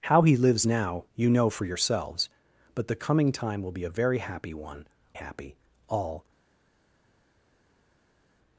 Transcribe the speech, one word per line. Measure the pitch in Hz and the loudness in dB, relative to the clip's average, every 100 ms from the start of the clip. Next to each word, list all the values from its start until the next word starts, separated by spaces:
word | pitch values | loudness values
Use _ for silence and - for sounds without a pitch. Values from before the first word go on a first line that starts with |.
How | - 160 | 6 6
he | 165 | 8
lives | 127 127 117 | 6 6 4
now, | 113 117 95 87 - | 2 0 -2 -6 -10
you | - 120 | 0 2
know | 120 113 | 4 2
for | - | 0
yourselves, | 95 90 - 110 76 - - _ _ _ _ | -6 -4 -2 -2 -4 -8 -8 _ _ _ _
but | - - | -8 -6
the | |
coming | 117 - 156 143 | -6 0 2 2
time | 131 113 101 | 0 -4 -4
will | 92 | -6
be | 90 | -6
a | 87 | -6
very | 80 123 127 | -2 -2 -2
happy | 92 87 85 | -6 -10 -10
one: | 78 76 71 - _ _ | -12 -12 -16 -18 _ _
happy, | - 73 - 69 - _ _ _ | -16 -16 -14 -18 -20 _ _ _
all | 107 85 80 _ _ _ _ _ _ _ _ _ _ _ _ _ _ _ _ _ _ _ _ _ _ _ | -4 -4 -10 _ _ _ _ _ _ _ _ _ _ _ _ _ _ _ _ _ _ _ _ _ _ _